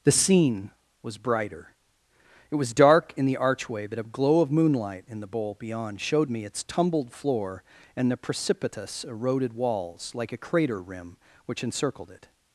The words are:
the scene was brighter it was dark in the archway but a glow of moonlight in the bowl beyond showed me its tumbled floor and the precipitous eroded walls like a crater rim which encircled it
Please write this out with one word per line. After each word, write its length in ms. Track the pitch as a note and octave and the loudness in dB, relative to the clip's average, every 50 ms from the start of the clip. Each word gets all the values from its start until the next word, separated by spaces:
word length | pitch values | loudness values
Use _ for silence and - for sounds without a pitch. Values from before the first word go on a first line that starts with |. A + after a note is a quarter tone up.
| _ | _
the 80 | D3 | 4
scene 600 | C3 - - - F#3+ F3+ E3 C3+ A2+ G2 G2 G#2+ _ _ _ _ _ _ - | 4 4 4 6 6 6 6 4 0 -2 -8 -12 _ _ _ _ _ _ -14
was 140 | A#2+ G#2+ | -14 -14
brighter 560 | G2+ A2 B2+ A#2 A2 G#2+ G2+ E2 D#2 - - _ _ _ _ _ _ _ _ _ _ _ _ - - _ _ | -8 -2 -2 -2 0 -2 -6 -10 -16 -18 -20 _ _ _ _ _ _ _ _ _ _ _ _ -20 -20 _ _
it 60 | - | -4
was 180 | D3 C#3 A#2 | -4 -4 -2
dark 420 | A2+ B2+ C#3+ C#3+ D#3 E3+ - - - | 6 8 10 10 10 8 4 -2 -4
in 100 | - C3+ | -2 0
the 100 | C3+ C3 | 0 0
archway 520 | - B2+ C3 C3 - - - A#2 G#2 G#2 | 0 0 0 0 -2 -6 -8 -8 -8 -8
but 100 | G#2 G#2+ | -8 -8
a 60 | A2+ G#2+ | -8 -8
glow 360 | A2+ A2 B2+ C3+ C#3 D#3 E3+ | -8 -4 0 2 4 6 4
of 120 | E3 C3+ | 4 4
moonlight 520 | D3 D#3+ D#3+ D#3 C#3+ B2 G#2+ G2 F#2+ F#2 - | 4 4 4 4 4 2 -2 -4 -8 -10 -12
in 120 | - A#2 G#2+ | -12 -10 -10
the 60 | G#2 | -10
bowl 300 | F#2+ G#2 A2+ G#2+ G#2 G#2 | -6 -6 -4 -4 -4 -8
beyond 420 | _ A2+ A2 A2+ A2+ A2+ G#2+ G#2 G2 | _ -10 -8 -8 -6 -8 -8 -8 -8
showed 300 | - - D3+ D3+ D#3 A#2+ | -4 0 2 2 2 2
me 160 | A#2+ A2+ G#2 | -2 -6 -6
its 200 | G2+ - - - | -8 -10 -10 -10
tumbled 480 | - - - F3 F3+ E3 D#3 C3 A#2+ | -4 0 2 2 2 2 0 -2 -4
floor 520 | - - - C#3+ C3 A2 G2+ F#2+ F#2+ F#2 _ _ - - - _ _ | -12 -6 -2 -2 0 0 -2 -4 -8 -12 _ _ -20 -20 -20 _ _
and 160 | - B2+ B2 | 0 0 0
the 40 | B2 | 0
precipitous 880 | - - - C#3 - - - G3 - - B2+ - - G2+ - - - - | -2 -4 -6 -6 -4 -2 -2 -2 -2 -2 -6 -6 -8 -12 -12 -12 -12 -12
eroded 500 | D3 A#2+ G#2+ A#2+ B2+ C3 C3+ C3 A#2+ A2+ | -12 -10 -4 -2 -2 0 0 -2 -4 -4
walls 580 | A2+ B2 B2 A2+ G2+ F2+ E2+ E2+ - - - - | -4 -2 -2 -2 -2 -6 -8 -12 -14 -16 -12 -8
like 180 | A#2+ A#2 - | -8 -6 -6
a 60 | B2 - | -8 -12
crater 440 | - - - E3+ D#3 C3 A2 F#2+ | -8 -2 0 0 0 0 -2 -6
rim 340 | F2+ F#2+ F#2+ F2+ E2+ F2 F#2 _ _ _ _ _ _ | -8 -10 -12 -12 -12 -16 -18 _ _ _ _ _ _
which 180 | - A#2+ - C#3 | -10 -8 -6 -6
encircled 460 | A#2 - - - C#3 - - F2+ F#2 | -6 -4 -4 -4 -4 -4 -8 -18 -18
it 180 | F#2+ - - _ _ _ _ _ | -18 -20 -20 _ _ _ _ _